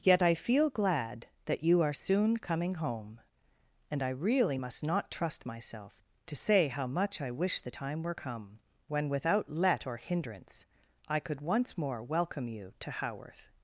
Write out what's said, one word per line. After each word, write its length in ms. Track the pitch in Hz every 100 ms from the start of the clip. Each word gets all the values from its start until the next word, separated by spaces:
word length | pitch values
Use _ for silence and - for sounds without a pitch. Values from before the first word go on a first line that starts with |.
Yet 200 | 185 180
I 100 | 175
feel 380 | 170 - 262 302
glad 560 | - 202 151 113 117 - _
that 180 | - 151
you 180 | 160 175
are 120 | 151
soon 440 | 147 - 196 214 226
coming 380 | - 165 175
home; 440 | 175 156 113 104 113 _ _ _ _ _ _ _
and 100 | 143
I 80 | 131
really 480 | 131 180 262 190
must 260 | 131 127 -
not 300 | 147 185 -
trust 340 | - 165 -
myself 600 | - 117 - 110 101 - _ _ -
to 100 | 147
say 320 | - 208 147
how 180 | 127 127
much 340 | 151 196 -
I 120 | 135
wish 280 | 123 180 -
the 120 | -
time 320 | - 139 156
were 120 | 165
come 460 | 170 135 117 101 107 _ _ _
when, 200 | 147 147
without 400 | 139 165 196 -
let 380 | 151 185 135 135
or 120 | 120
hindrance, 680 | - 175 131 98 - - - _ _ _ -
I 140 | 151
could 200 | - 139
once 380 | 147 226 247 -
more 240 | 143 120
welcome 460 | 120 160 170 147 120
you 240 | 110 95 -
to 100 | -
Haworth. 600 | - 127 104 - - - _